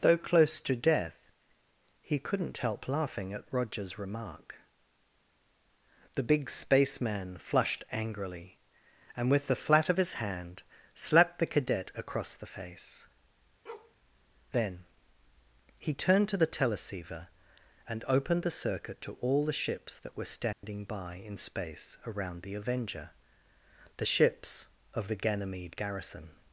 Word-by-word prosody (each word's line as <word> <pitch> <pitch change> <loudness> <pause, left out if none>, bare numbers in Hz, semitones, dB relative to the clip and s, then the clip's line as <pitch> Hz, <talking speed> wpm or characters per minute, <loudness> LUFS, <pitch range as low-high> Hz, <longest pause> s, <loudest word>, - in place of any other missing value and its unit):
Though 170 - +8
close 160 -2 +5
to 130 - +1
death, 125 - +1 0.7
he 150 - -1
couldn't 180 +6 -3
help 115 -5 -3
laughing 130 -9 -2
at 105 - -8
Roger's 110 -6 -3
remark. 105 +2 -8 1.6
The 135 - 0
big 150 +2 +3
spaceman 110 -9 +4
flushed - - +1
angrily 95 -5 -5 0.6
and 120 +1 0
with 140 +1 +4
the 130 - +3
flat 155 +5 +5
of 180 - +4
his 185 -1 +4
hand 90 -4 -6 0.3
slapped 175 +2 +7
the 165 - +3
cadet 130 - 0
across - - -4
the - - -13
face. 90 -1 -11 1.5
Then, 100 -8 -1 0.9
he 155 - -2
turned 190 +8 +4
to 200 - 0
the 165 -3 +5
teleceiver 90 - -2 0.6
and 115 0 -5
opened 140 +7 +3
the 175 - 0
circuit - - -3
to - - -7
all 140 +4 +3
the 155 - 0
ships - - -3
that - - -14
were - - -4
standing 105 0 -2
by 95 -4 -7
in 100 +2 -10
space 85 -4 -4
around 95 -6 -6
the 100 +1 -7
Avenger, 105 -8 -4 0.9
the - - -2
ships - - +3 0.3
of 105 -3 -3
the 110 - -1
Ganymede 95 -4 -3
garrison. 100 -6 -6
110 Hz, 130 wpm, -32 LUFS, 95-145 Hz, 1.6 s, Though